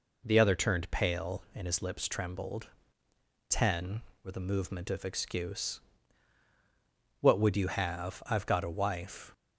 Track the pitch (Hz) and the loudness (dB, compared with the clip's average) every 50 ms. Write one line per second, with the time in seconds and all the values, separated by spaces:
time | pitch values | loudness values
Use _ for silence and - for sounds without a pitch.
0 | _ _ _ _ - 107 110 110 110 101 92 - - 113 92 85 82 - - - | _ _ _ _ -2 4 6 6 8 6 4 2 2 0 0 0 -2 -2 0 0
1 | 107 90 87 85 85 87 95 101 - - - 110 92 87 85 - 95 85 - - | 2 2 2 0 -2 -4 -6 -6 -8 -12 -12 -8 -4 -4 -2 -2 -2 -4 -4 -6
2 | - - - - 92 87 90 90 90 95 - 113 - - - _ _ _ _ _ | -6 -6 -4 -4 -4 -4 -6 -6 -6 -6 -6 -6 -8 -10 -20 _ _ _ _ _
3 | _ _ _ _ _ _ _ _ _ _ - - 123 104 87 85 90 92 101 113 | _ _ _ _ _ _ _ _ _ _ 2 4 4 4 2 0 -4 -4 -6 -6
4 | - - - _ _ 95 92 95 90 90 101 98 90 - 95 90 85 - 95 - | -8 -12 -20 _ _ -10 -8 -6 -2 0 0 0 0 -2 -6 -6 -4 -4 -4 -4
5 | - 95 - - - - - 90 87 90 104 - - - - - _ _ _ _ | -4 -6 -6 -6 -8 -4 -4 -4 -4 -4 -6 -6 -6 -6 -8 -10 _ _ _ _
6 | _ _ _ _ _ _ _ _ _ _ _ _ _ _ _ _ _ _ _ _ | _ _ _ _ _ _ _ _ _ _ _ _ _ _ _ _ _ _ _ _
7 | _ _ _ _ - 139 113 101 107 107 92 101 95 87 - - 95 87 87 85 | _ _ _ _ 6 6 6 8 4 4 4 2 0 0 0 -2 -2 -2 -2 -4
8 | 87 92 - - - - 113 104 - - 104 90 87 85 85 98 98 101 92 87 | -6 -8 -8 -10 -4 -2 -2 -2 2 2 0 0 0 -4 -2 -2 0 0 -2 -4
9 | 87 - - - - - - _ _ _ _ | -8 -10 -12 -14 -16 -18 -20 _ _ _ _